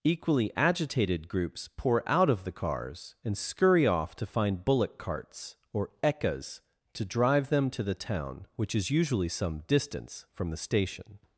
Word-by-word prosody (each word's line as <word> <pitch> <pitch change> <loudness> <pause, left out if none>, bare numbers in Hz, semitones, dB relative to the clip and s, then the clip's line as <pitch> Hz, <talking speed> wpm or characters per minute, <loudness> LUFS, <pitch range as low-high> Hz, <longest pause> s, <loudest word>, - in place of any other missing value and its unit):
Equally 155 -8 +2
agitated 135 - +2
groups 90 -2 -4
pour 120 -3 +1
out 180 -1 +6
of 100 -7 -1
the 95 - -6
cars 65 -6 -6
and 105 -3 -2
scurry 180 - +5
off 80 -1 +1
to 115 - -6
find 100 -4 -1
bullock 135 -1 +2
carts - - -8 0.2
or 100 -1 -2
ekkas 150 - -1 0.3
to 110 - -4
drive 125 +7 +3
them 140 -3 +3
to 125 -2 -4
the 100 -2 -2
town, 85 - -6
which 110 -2 -2
is 100 +1 0
usually 145 - +2
some 80 -2 -3
distance 145 0 -1
from 85 - -5
the 80 - -6
station. 100 +1 -2
105 Hz, 165 wpm, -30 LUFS, 90-140 Hz, 0.3 s, out